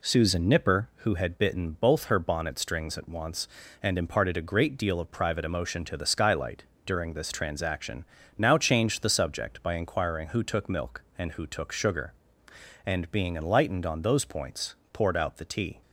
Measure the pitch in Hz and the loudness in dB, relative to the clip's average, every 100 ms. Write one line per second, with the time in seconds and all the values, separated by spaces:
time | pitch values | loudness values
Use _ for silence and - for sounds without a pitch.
0 | - 127 107 90 85 156 - 95 117 _ | 4 6 6 4 4 4 6 2 0 _
1 | 113 87 90 82 104 92 85 80 117 151 | -2 0 -2 0 0 0 -4 2 4 4
2 | - 104 85 82 80 65 - 82 78 80 | 2 0 2 -2 -2 -4 -4 -4 -4 -8
3 | - 82 80 82 - - - - 101 90 | -8 -8 -6 -6 -8 -12 -20 -4 -2 0
4 | 85 110 92 85 82 101 151 131 104 87 | 2 2 2 0 0 2 2 0 0 0
5 | 82 - 87 82 80 87 87 87 82 87 | -4 -2 -2 0 -2 -4 -4 -6 -6 -4
6 | 73 - 107 82 60 - - _ - 90 | -2 2 2 2 -2 -8 -20 _ -4 -4
7 | 82 78 71 - 78 76 82 76 - 62 | -2 -6 -8 -4 -4 -2 -4 -4 -8 -10
8 | - - - - 113 151 - 123 110 - | -14 -20 -18 0 4 4 4 4 2 0
9 | 107 - 82 - 55 - 87 85 85 - | 0 2 0 -2 -10 -6 -4 -4 -4 -2
10 | 87 80 80 117 110 107 - 87 60 - | -2 -4 -4 -4 -2 -4 -2 -4 -4 -12
11 | _ - 87 - 76 - 76 - 110 82 | _ -8 -8 -6 -8 -8 -8 0 0 0
12 | 62 - _ _ - - - - - 92 | -6 -14 _ _ -20 -20 -20 -10 -2 -2
13 | 85 107 90 82 80 117 151 92 85 80 | 0 0 0 -2 2 4 4 -2 -4 -2
14 | 98 139 - 78 67 - - - _ - | 2 2 0 -6 -8 -8 -10 -12 _ 0
15 | 104 87 76 - - - 85 - _ | 2 2 -2 -4 -8 -4 -4 -6 _